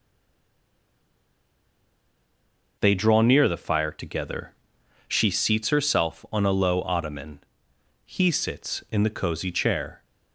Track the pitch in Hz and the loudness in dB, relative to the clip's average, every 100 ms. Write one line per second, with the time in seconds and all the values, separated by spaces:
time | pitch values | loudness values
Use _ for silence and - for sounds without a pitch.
0 | _ _ _ _ _ _ _ _ _ _ | _ _ _ _ _ _ _ _ _ _
1 | _ _ _ _ _ _ _ _ _ _ | _ _ _ _ _ _ _ _ _ _
2 | _ _ _ _ _ _ _ _ 101 98 | _ _ _ _ _ _ _ _ 2 4
3 | 110 110 113 135 120 85 - 78 78 - | 4 4 6 4 4 0 -2 -2 -2 -6
4 | 78 82 73 - - _ _ _ _ _ | -8 -6 -6 -8 -10 _ _ _ _ _
5 | _ - 107 - - 110 - 147 - 92 | _ 0 0 0 0 0 0 -2 0 0
6 | 82 - - 107 101 95 92 90 87 87 | 0 -6 -4 0 2 2 2 0 0 -2
7 | 80 73 76 76 _ _ _ _ _ _ | -2 -8 -10 -14 _ _ _ _ _ _
8 | _ - 180 - - 71 - - - 107 | _ 0 0 0 -4 -8 -10 -10 -4 0
9 | 107 107 90 80 92 - 120 85 71 - | 0 0 -4 -2 -4 -4 -4 -6 -6 -14
10 | _ _ _ | _ _ _